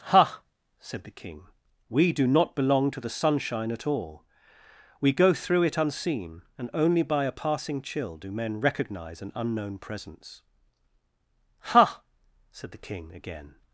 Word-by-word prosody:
"Ha!" - - +6 0.4
said - - -11
the - - -16
king. - - -15 0.4
"We 165 +9 +4
do 140 -5 +1
not 155 +7 +3
belong 140 0 +2
to 135 - -10
the 115 - -6
sunshine 120 -5 -1
at 115 +5 -8
all. 80 - -4 0.7
We 140 -1 +4
go 180 +5 +5
through 175 +2 +1
it 165 0 0
unseen, 135 - -3 0.2
and 120 -2 -8
only 165 +2 +3
by 150 -3 0
a 130 - -2
passing 150 -2 -4
chill 125 - -7
do 95 +4 -12
men 110 0 -5
recognize 100 - -3
an 100 - -10
unknown 110 -4 -5
presence." 105 +1 -13 1.2
"Ha!" - - +5 0.5
said - - -14
the - - -16
king 85 -5 -12
again. 80 -5 -14
130 Hz, 155 wpm, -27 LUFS, 100-150 Hz, 1.2 s, Ha